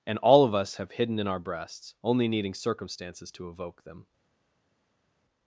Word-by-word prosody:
And 110 Hz, -1 st, -4 dB
all 140 Hz, +4 st, +8 dB
of 115 Hz, -6 st, +1 dB
us 100 Hz, -1 st, -3 dB
have 100 Hz, -3 st, -11 dB
hidden 115 Hz, -2 st, -3 dB
in 105 Hz, -, -3 dB
our 95 Hz, -1 st, -4 dB
breasts, 85 Hz, -, -11 dB
only 120 Hz, +1 st, +1 dB
needing 105 Hz, -4 st, -3 dB
circumstances 90 Hz, -4 st, -8 dB
to 90 Hz, -1 st, -14 dB
evoke 85 Hz, 0 st, -14 dB
them. -, -, -21 dB
100 Hz, 165 wpm, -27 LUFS, 90-115 Hz, -, all